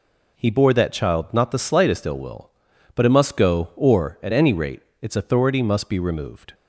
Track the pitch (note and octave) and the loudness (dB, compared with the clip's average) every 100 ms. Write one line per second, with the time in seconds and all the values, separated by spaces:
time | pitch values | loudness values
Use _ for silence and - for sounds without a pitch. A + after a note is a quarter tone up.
0 | _ _ _ _ A#2 A2 C3+ A#2+ F2 - | _ _ _ _ -2 4 4 4 0 -2
1 | F#2+ E2 D#2+ A#2 B2 C3 - D#3 F3+ E2+ | -2 -2 -2 -2 -2 -4 -2 0 2 0
2 | E2 C#2 C2 A1 - _ _ _ _ - | -6 -8 -10 -14 -20 _ _ _ _ 0
3 | A#2+ C3+ C#3 - F#2+ E2+ E2+ - C#3 G#2 | 4 4 2 0 2 2 -4 0 2 2
4 | D2 - G2 A#2 D#3+ F2+ C#2+ B1+ _ _ | 0 -8 -4 0 2 0 -4 -8 _ _
5 | A2 A2+ - B2 C3 C3 A2+ G#2 - F#2+ | -6 -6 -2 0 0 0 -2 -2 -2 -4
6 | F2 D#2+ C2+ A1+ - _ | -4 -4 -8 -14 -20 _